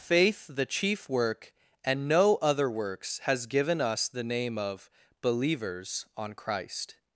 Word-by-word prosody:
Faith, 180 +5 +5
the 135 -3 -1
chief 200 +7 0
work, 120 -4 -1 0.3
and 135 +1 +1
no 190 +7 +7
other 145 -2 +2
works, 105 -4 -4
has 130 -3 0
given 140 +7 +1
us 110 -5 +1
the 125 -1 -6
name 120 -1 -2
of 100 -3 -5 0.3
"believers 120 - -1
on 105 -1 -7
Christ." - - -5
130 Hz, 145 wpm, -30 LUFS, 110-150 Hz, 0.3 s, no